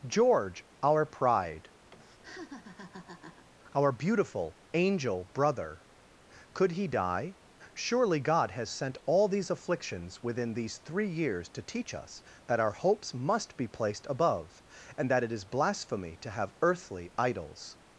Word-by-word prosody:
George! 205 - +4 0.2
our 155 +2 +5
pride! 155 - +1 2.1
our 140 0 +5
beautiful, 195 - 0 0.2
angel 160 - +1
brother! 145 +2 0 0.7
Could 190 -1 +3
he 195 +3 -2
die? 90 - -1 0.4
Surely 235 -10 +3
God 155 +5 +3
has 115 -5 -6
sent 135 -2 -4
all 200 +5 +6
these 195 -3 -1
afflictions 95 - -4
within 120 -1 -2
these 115 0 -5
three 195 +9 -2
years 155 - -2
to - - -10
teach - - -6
us - - -12 0.2
that 120 -1 +2
our 110 -2 +3
hopes 190 - +1
must 140 - -1
be 125 -4 -3
placed 105 -1 -4
Above, - - 0 0.3
and 130 - 0
that 125 -1 +5
it 115 -1 -2
is 110 -4 -5
blasphemy 125 - -2
to - - -10
have - - -4
earthly 100 - 0
idols! 120 0 -3
140 Hz, 135 wpm, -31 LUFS, 115-185 Hz, 2.1 s, all